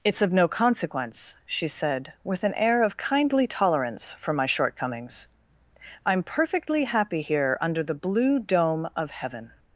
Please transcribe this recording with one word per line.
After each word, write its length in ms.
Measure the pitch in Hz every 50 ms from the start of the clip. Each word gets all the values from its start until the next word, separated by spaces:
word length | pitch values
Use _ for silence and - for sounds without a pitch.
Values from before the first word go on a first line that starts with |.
| _
"It's 200 | 208 196 - 208
of 100 | 180 180
no 140 | 185 175
consequence," 880 | 165 - - 226 247 233 - - 156 - 131 123 117 - - - - - _ _
she 220 | - - - 170
said, 440 | 151 - - 165 147 139 131 135 - - _ _
with 200 | 190 190 180 -
an 120 | 202 -
air 260 | - 214 226 233 240
of 160 | 233 208 -
kindly 480 | - - - 269 285 294 285 277 269 262
tolerance 720 | 233 - - - 180 160 143 127 120 113 - - - -
for 180 | - - - 151
my 140 | 143 131
shortcomings. 800 | 131 - - 139 123 - - 131 127 120 117 120 120 - - - _ _ _ _ _ _ _ _ _ _ _ - - - - _
"I'm 200 | - 190 190 170
perfectly 600 | - - - 330 - - 349 - - 302 302 277
happy 360 | 233 226 220 208 - 175 160
here 340 | 147 - 151 147 139 131 131 -
under 220 | 160 165 160 165 156
the 180 | 156 151 143
blue 380 | - 185 196 226 254 269 277 269
dome 500 | 208 - 190 175 165 160 160 160 160 - _
of 160 | - 160 147
heaven." 400 | - - - 127 123 113 113 113 - _ _ _ _